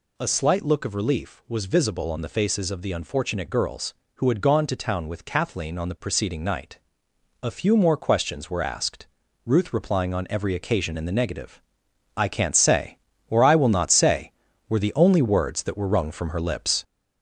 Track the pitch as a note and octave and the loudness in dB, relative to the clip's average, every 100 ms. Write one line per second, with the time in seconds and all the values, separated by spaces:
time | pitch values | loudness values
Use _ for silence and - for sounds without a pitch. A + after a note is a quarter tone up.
0 | _ _ B2 - C3+ F#3+ C#3+ D3 A#2 G2+ | _ _ -4 0 2 2 2 0 0 -2
1 | A2 A#2+ - - _ A2+ F#2+ D#3 A#2+ F2 | 0 -2 -4 -20 _ -6 0 0 0 -2
2 | D#2+ D#2+ D#2 A2 G#2 - F#2 F#2+ F#2+ E2+ | -4 -4 -4 -2 -2 -2 -6 -6 -6 -6
3 | D#2+ C3+ B2 G2+ D#2 B2 E2+ B1 - _ | -4 -4 -4 -6 -2 -2 -2 -4 -10 _
4 | _ _ B2+ A2 C#3 D3+ D3+ B2+ - F#2+ | _ _ 0 2 4 2 0 -4 -4 -4
5 | D#2 E2+ - D3 E3 - D#2 F2 F2 E2+ | -4 -10 -4 -2 -2 -6 -6 -4 -6 -6
6 | G2+ - G2+ E2 F2+ D#2 - - _ _ | -6 -4 -4 -4 -4 -4 -8 -20 _ _
7 | _ _ _ _ B2 - F#3+ A3 E3+ D3+ | _ _ _ _ -8 -2 2 4 4 2
8 | - G2+ - C2 - F2 C#2+ A1 - - | 2 0 0 -8 -6 -4 -4 -4 -8 -8
9 | - _ _ _ - D3 F3 A2+ - G2 | -20 _ _ _ 2 2 2 -4 0 0
10 | F#2 F2+ F#2 G2+ G2+ F2 - G#2+ F2 D#2+ | 0 -2 -2 -2 -2 -2 0 0 0 -4
11 | E2 G#2 A#2 D#2 B1+ - _ _ _ _ | -2 -2 -2 -6 -12 -18 _ _ _ _
12 | _ - G2+ - F2 - - F#2+ - - | _ -4 -4 0 0 2 4 2 0 -16
13 | _ _ _ A2+ C3 D#3+ B2+ F#2+ D#2+ - | _ _ _ 4 6 6 4 2 2 4
14 | E3 D2+ - _ _ _ _ A2 G#2 C#3 | 4 2 -4 _ _ _ _ 0 0 4
15 | F#3 F3+ A#2 G2 C#2+ - - - G2 G2 | 4 6 4 2 2 -4 -6 -4 0 2
16 | D#2 - E2+ E2 E2 C2+ - - - _ | 0 -4 -4 -2 -2 -2 -2 -4 -6 _
17 | _ _ | _ _